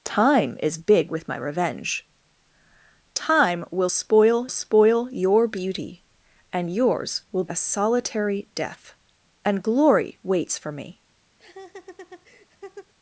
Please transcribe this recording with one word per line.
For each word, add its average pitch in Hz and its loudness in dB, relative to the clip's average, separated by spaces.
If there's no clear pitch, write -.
Time 208 0
is 156 -2
big 175 2
with 160 -8
my 139 -6
revenge; 147 -6
time 185 0
will 180 -2
spoil 226 4
spoil 226 4
your 202 2
beauty, 185 -8
and 175 -4
yours 214 0
will 185 -2
a 165 -8
solitary 208 -2
death; - -8
and 202 0
glory 240 2
waits 185 -2
for - -10
me! 147 -14